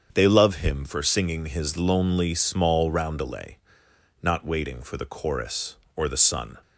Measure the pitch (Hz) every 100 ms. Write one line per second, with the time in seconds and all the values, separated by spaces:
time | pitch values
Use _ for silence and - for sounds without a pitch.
0 | _ - 98 107 104 82 82 69 69 -
1 | - 104 90 80 78 82 73 82 90 92
2 | 92 90 87 80 - 92 85 82 80 80
3 | 78 76 64 53 50 - _ _ _ _
4 | _ _ 87 85 78 80 71 62 - 58
5 | 57 - 78 65 58 - - - _ -
6 | 78 67 - 67 57 - _